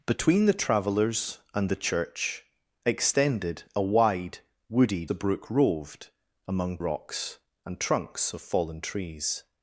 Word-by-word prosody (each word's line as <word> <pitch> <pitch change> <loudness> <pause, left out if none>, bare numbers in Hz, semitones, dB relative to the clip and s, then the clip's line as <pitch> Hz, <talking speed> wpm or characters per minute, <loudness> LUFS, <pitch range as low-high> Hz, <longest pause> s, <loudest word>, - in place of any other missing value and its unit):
Between 195 +7 +4
the 200 - +7
travellers 105 - +1 0.2
and 100 -2 0
the 95 - +1
church 85 -3 -2 0.4
extended 110 - +2
a 100 - +2
wide, 100 -3 +2 0.3
woody 110 -8 +3
the - - -2
brook 100 +1 -2
roved 110 - 0 0.4
among 90 -1 -2
rocks 85 - -4 0.3
and - - -9
trunks - - 0
of - - -9
fallen 80 -2 -2
trees. 80 -7 -3
100 Hz, 125 wpm, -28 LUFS, 90-115 Hz, 0.4 s, the